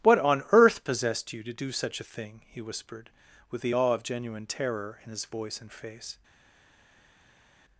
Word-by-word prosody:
"What 230 +2 +9
on 140 -1 +2
earth 230 +1 +9
possessed 120 -4 -2
you 115 -2 -11
to 120 +2 -9
do 135 +3 -7
such - - -4
a - - -13
thing?" 110 -1 -13
he - - -15
whispered, 115 0 -11 0.4
with 120 - -7
the 120 -1 -1
awe 125 -1 +3
of 115 - -3
genuine 115 -4 -7
terror 110 -3 -5
in 115 - -17
his 110 -2 -6
voice 110 -1 -8
and 110 -3 -19
face. 115 +1 -13
115 Hz, 175 wpm, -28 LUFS, 110-125 Hz, 0.4 s, What